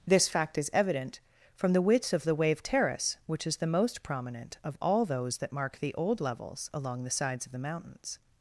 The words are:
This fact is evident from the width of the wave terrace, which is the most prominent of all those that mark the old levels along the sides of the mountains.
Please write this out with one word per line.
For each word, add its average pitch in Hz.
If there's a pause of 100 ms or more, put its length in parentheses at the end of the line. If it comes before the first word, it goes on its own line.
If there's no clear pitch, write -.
This 180
fact 156
is 147
evident 151 (360)
from 185
the 185
width 220
of 160
the 160
wave 156
terrace, - (100)
which 156
is 156
the 165
most 185
prominent 123
of 147
all 202
those 127
that -
mark 139
the 147
old 208
levels -
along 127
the 123
sides 131
of 127
the 127
mountains. 139 (220)